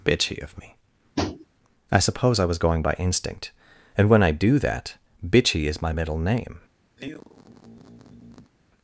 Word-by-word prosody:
Bitchy - - 0
of - - -16
me, - - -20 1.1
I 100 - +5
suppose 120 +4 +2
I 90 - +3
was 85 -1 -2
going 85 -2 0
by - - 0
instinct, 90 +1 -4 0.5
and 100 +1 +5
when 110 -2 +7
I 90 -5 +4
do 105 - +2
that, - - -4 0.3
bitchy 90 -6 +3
is 75 +3 -5
my 80 -1 -3
middle 80 -1 -4
name. 115 +9 -3
90 Hz, 135 wpm, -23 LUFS, 80-110 Hz, 1.1 s, when